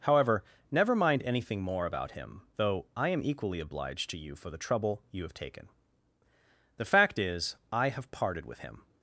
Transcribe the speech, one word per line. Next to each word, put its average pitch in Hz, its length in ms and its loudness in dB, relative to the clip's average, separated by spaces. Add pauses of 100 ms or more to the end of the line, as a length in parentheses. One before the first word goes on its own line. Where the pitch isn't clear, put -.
However, 123 420 6 (280)
never 214 240 4
mind 160 280 4
anything 117 400 -2
more 92 240 -2
about 69 260 -4
him, 57 300 -12 (140)
though 101 300 0 (100)
I 143 140 0
am 175 120 0
equally 107 380 -2
obliged 71 500 -6
to 87 80 -8
you 76 160 -10
for 78 160 -12
the 78 80 -10
trouble 104 440 -2 (100)
you 90 120 -6
have 78 100 -10
taken. - 340 -12 (1080)
The 110 80 -4
fact 196 340 4
is, 87 380 -2 (140)
I 123 200 0
have 131 200 -12
parted 87 360 -4
with 58 140 -14
him. 57 220 -14 (200)